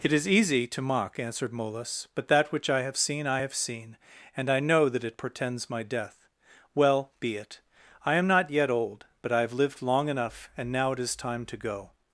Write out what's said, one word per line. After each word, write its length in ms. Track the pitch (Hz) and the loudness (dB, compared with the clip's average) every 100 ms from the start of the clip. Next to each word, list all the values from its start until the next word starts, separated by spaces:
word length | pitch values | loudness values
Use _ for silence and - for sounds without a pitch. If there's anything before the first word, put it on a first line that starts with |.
"It 100 | 151 | 2
is 140 | 151 170 | 2 4
easy 380 | 196 202 135 | 4 4 2
to 160 | 120 - | 0 -4
mock," 380 | 131 131 98 - | -2 -2 -2 -6
answered 340 | 117 - 120 | -8 -6 -6
Molas, 540 | 117 110 110 120 - - | -6 -8 -8 -10 -10 -8
"but 120 | - 117 | -10 4
that 240 | 147 151 | 4 4
which 200 | 151 - | -2 0
I 100 | 135 | 0
have 160 | 131 135 | -2 -4
seen, 300 | - 147 143 | -4 -2 -2
I 140 | 131 | -2
have 140 | 135 | -4
seen, 440 | - - 117 113 113 _ - - | -6 -6 -8 -14 -20 _ -20 -12
and 160 | - 131 | -6 0
I 120 | 135 | 2
know 260 | 147 160 143 | 4 4 4
that 160 | 120 | 2
it 140 | 113 - | -4 -6
portends 520 | 123 - 127 123 - | -10 -4 -4 -4 -6
my 140 | 120 | -8
death. 420 | 107 120 104 _ _ _ _ - _ | -4 -6 -6 _ _ _ _ -20 _
Well, 380 | 143 139 139 135 _ | 4 6 4 -2 _
be 160 | 120 | -4
it; 240 | 104 107 - _ _ - - | -4 -10 -20 _ _ -20 -6
I 100 | - | 0
am 100 | 160 | 2
not 240 | 185 185 151 | 4 4 4
yet 220 | 147 139 | 2 4
old, 360 | 120 110 101 - _ | 2 0 -6 -20 _
but 120 | 120 | 0
I 80 | 120 | 2
have 100 | 117 | 2
lived 300 | 123 139 - | 2 0 0
long 260 | 127 131 147 | 0 2 2
enough 420 | 135 117 - - | -2 -4 -8 -16
and 160 | - 123 | -10 -4
now 220 | 131 131 | 0 0
it 60 | 127 | -2
is 180 | 123 - | -4 -4
time 280 | 127 120 117 | -6 -6 -8
to 100 | 113 | -8
go. 340 | 113 101 101 _ _ | -6 -6 -10 _ _